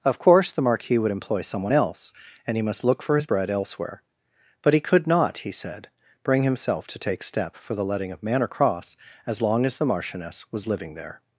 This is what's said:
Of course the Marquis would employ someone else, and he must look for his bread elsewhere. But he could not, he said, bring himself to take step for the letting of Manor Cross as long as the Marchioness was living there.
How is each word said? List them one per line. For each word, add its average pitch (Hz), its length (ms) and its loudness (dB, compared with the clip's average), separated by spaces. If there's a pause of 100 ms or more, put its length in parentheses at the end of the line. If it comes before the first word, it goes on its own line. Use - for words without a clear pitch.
Of 131 140 0
course 180 340 6
the - 100 -2
Marquis 120 360 2
would 110 140 2
employ 98 300 -2
someone 101 320 -2
else, 127 420 0 (340)
and 113 100 -2
he 113 40 0
must 107 240 -2
look 123 180 2
for 151 140 0
his 151 120 -2
bread 95 240 0
elsewhere. 98 540 -4 (580)
But 151 140 6
he 151 60 4
could 170 260 2
not, 160 320 2
he 104 120 -8
said, - 380 -8 (340)
bring 131 200 2
himself 123 460 0
to - 100 -12
take - 240 -4
step 87 320 -4
for - 200 -8
the 98 100 -2
letting 95 260 -4
of 90 120 -12
Manor 117 260 0
Cross 98 480 -2 (300)
as 107 140 -4
long 113 240 2
as 131 140 -2
the 156 60 0
Marchioness 87 680 -6
was 107 160 -6
living 85 280 -6
there. 78 260 -16 (180)